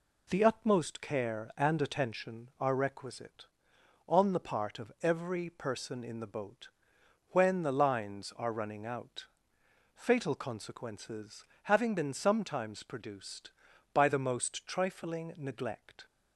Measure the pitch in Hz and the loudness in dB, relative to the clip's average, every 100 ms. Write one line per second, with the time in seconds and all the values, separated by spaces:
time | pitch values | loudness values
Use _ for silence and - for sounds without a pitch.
0 | _ _ - 185 220 - 220 196 147 - | _ _ -2 6 6 6 4 4 4 -8
1 | - 147 117 110 113 - 143 160 139 - | -2 0 0 -2 -6 2 4 4 0 0
2 | 123 - - 113 120 _ 135 131 135 - | -2 -2 -10 -12 -16 _ 0 2 0 -2
3 | 127 - 113 - - _ _ _ _ _ | -14 -12 -18 -20 -20 _ _ _ _ _
4 | - 170 202 175 - 120 104 - 110 - | 4 4 6 0 -2 -4 -4 -6 -14 -2
5 | 165 165 175 180 170 - 143 120 - 127 | 0 0 -2 -4 -6 -6 -4 -4 -6 -8
6 | 120 113 110 110 101 120 - _ _ _ | -8 -8 -8 -8 -10 -14 -20 _ _ _
7 | _ _ _ 180 185 185 151 135 143 120 | _ _ _ 4 4 2 0 4 4 4
8 | 101 101 98 - 117 113 104 107 110 120 | -4 -10 -12 -6 -4 -2 -6 -8 -8 -8
9 | 107 - - _ _ _ _ _ _ _ | -10 -18 -18 _ _ _ _ _ _ _
10 | - 240 165 135 - 110 - - 120 104 | 2 4 4 -2 -4 -8 -10 -10 -10 -10
11 | - 110 107 - - _ - 208 233 190 | -10 -10 -10 -18 -20 _ 2 4 4 0
12 | 143 131 202 226 185 139 110 104 - 127 | -2 2 2 2 0 -4 -4 -10 -12 -10
13 | 107 101 - - - _ _ - _ 139 | -10 -12 -14 -16 -18 _ _ -20 _ 4
14 | 143 139 131 120 - - - - 190 - | 6 4 0 -2 -4 -6 -6 -2 -2 -2
15 | 170 165 165 - 135 127 123 - - - | -8 -6 -8 -8 -8 -4 -6 -6 -16 -20
16 | - _ _ | -20 _ _